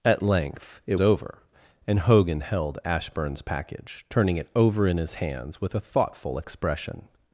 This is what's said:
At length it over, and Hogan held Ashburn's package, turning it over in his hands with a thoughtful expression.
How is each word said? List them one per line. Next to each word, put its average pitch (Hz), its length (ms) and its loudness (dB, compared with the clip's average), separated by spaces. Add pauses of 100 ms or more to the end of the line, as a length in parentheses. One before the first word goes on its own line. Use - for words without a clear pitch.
At 113 200 2
length 90 640 -2
it 104 120 0
over, - 440 0 (420)
and 104 140 2
Hogan 87 420 4
held 76 420 -4
Ashburn's 78 600 -4
package, - 680 -10
turning 95 280 2
it 78 180 -8
over 107 320 4
in 87 100 2
his 82 180 -4
hands 71 460 -8
with 98 140 -6
a 104 40 -2
thoughtful - 600 -4
expression. - 680 -6 (260)